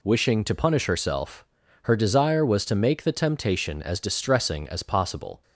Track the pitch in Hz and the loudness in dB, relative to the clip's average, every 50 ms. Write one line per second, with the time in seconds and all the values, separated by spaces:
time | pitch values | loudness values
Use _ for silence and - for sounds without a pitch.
0 | _ 98 113 117 - 135 117 107 104 - - - - 165 160 139 - - 90 - | _ 2 2 2 2 2 2 0 0 -2 -2 0 0 2 2 0 0 0 -2 -2
1 | - 90 71 69 69 - - - - _ _ _ _ _ _ _ _ - 117 104 | 0 -2 -2 -4 -6 -8 -12 -20 -20 _ _ _ _ _ _ _ _ 0 2 2
2 | 113 98 98 139 143 156 160 156 156 127 104 101 - - 110 98 107 127 156 - | 2 4 4 4 4 4 2 2 4 2 2 0 2 0 0 2 2 2 0 0
3 | - 165 151 - 165 156 156 143 - 110 92 - - - 76 76 - - 90 - | -2 -4 -2 0 -2 -2 -2 -2 0 -2 0 0 -2 -6 -6 -6 -6 -6 -6 -4
4 | - 98 - - - - 135 120 - - 80 76 73 62 - 87 - - - 98 | -4 -4 -6 -4 0 2 2 2 2 -2 -4 -6 -6 -8 -8 -10 -6 -2 0 0
5 | 92 - - 80 - 50 50 - _ _ _ | 0 0 -6 -10 -10 -12 -14 -16 _ _ _